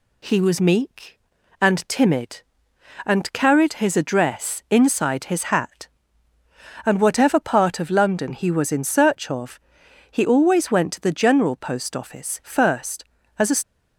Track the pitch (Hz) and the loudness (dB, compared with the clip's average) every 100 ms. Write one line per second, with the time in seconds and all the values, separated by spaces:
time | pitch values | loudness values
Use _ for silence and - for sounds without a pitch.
0 | _ _ - 208 185 180 180 190 277 - | _ _ -2 0 0 2 2 2 -2 -12
1 | - _ _ _ _ _ 190 185 - - | -20 _ _ _ _ _ 0 0 -4 0
2 | 240 135 120 - _ _ _ _ _ - | 2 2 -4 -18 _ _ _ _ _ -12
3 | - 196 - - 269 294 320 - 208 180 | -2 -2 -2 0 2 4 2 0 -2 0
4 | 151 196 156 - - - _ 220 262 - | 0 0 0 -2 -10 -12 _ 4 4 2
5 | 143 135 - 175 - 185 127 _ - _ | -2 -4 -6 -6 -2 -2 -4 _ -20 _
6 | _ _ _ _ _ _ - - - 196 | _ _ _ _ _ _ -20 -6 -2 2
7 | 214 202 277 320 - 220 185 - 165 190 | 2 4 2 2 0 0 0 -2 -2 0
8 | 202 175 131 131 185 165 147 143 135 - | 0 -2 -6 -4 -2 -2 -2 -4 -2 2
9 | 208 - - 127 123 - _ _ _ _ | 2 0 -8 -8 -8 -18 _ _ _ _
10 | _ - 214 254 330 359 - 196 160 - | _ -2 2 4 4 2 2 0 0 -4
11 | 190 160 226 277 185 127 - 127 - 143 | -6 0 2 2 0 -4 -8 -8 -6 -10
12 | - 131 - - - - 220 123 - - | -12 -14 -12 -12 -6 0 0 0 -8 -14
13 | - _ _ - 214 285 - _ _ | -16 _ _ -4 -2 -2 -6 _ _